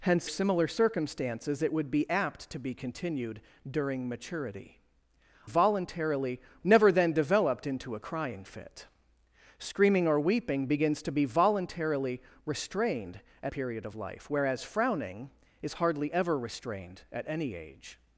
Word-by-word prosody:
Hence 175 -4 +2
similar 170 +1 +2
circumstances 150 - -1
it 160 - +1
would 155 -4 -1
be 150 +1 +1
apt 195 +3 -1
to - - -8
be 130 -3 -6
continued 125 - -6 0.3
during 135 -3 -2
maturity, 120 - -8 0.6
voluntarily 160 -9 +1 0.2
never 210 +2 +9
then 175 -3 +4
developed 160 +5 +3
into 130 -4 -5
a - - -8
crying 125 - -6
fit. - - -16 0.7
Screaming 195 -3 +4
or 150 -2 +4
weeping 150 - +1
begins 150 +1 +2
to - - -4
be 145 0 +2
voluntarily 155 - +1 0.2
restrained 150 - -3 0.2
at 135 - -4
period 125 -6 -5
of 105 0 -11
life, 100 -4 -10
whereas 140 -3 0
frowning 200 - -2 0.3
is 150 - -5
hardly 150 -4 0
ever 175 -3 +2
restrained 100 -7 -8
at 120 - -6
any 155 -6 -3
age. 80 -6 -15
150 Hz, 135 wpm, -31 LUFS, 125-175 Hz, 0.7 s, never